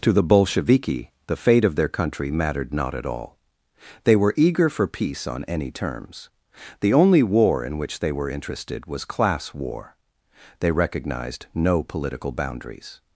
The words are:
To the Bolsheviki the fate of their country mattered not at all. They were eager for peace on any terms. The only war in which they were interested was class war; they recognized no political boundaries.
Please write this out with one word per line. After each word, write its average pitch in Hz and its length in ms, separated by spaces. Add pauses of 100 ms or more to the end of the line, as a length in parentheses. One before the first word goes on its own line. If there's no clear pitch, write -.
To 113 100
the 95 120
Bolsheviki 90 880 (160)
the 82 80
fate 120 280
of 87 120
their 78 120
country 73 440
mattered 73 420
not 65 220
at 62 100
all. 60 320 (680)
They 113 120
were 101 200
eager 165 340
for 104 180
peace - 400
on 65 180
any 73 260
terms. 60 580 (500)
The 104 140
only 170 300
war 95 400
in 71 140
which 76 220
they 80 120
were 71 180
interested - 560
was 73 200
class 95 480
war; 60 420 (640)
they 87 120
recognized 69 800
no 85 300
political 69 480
boundaries. 62 680 (140)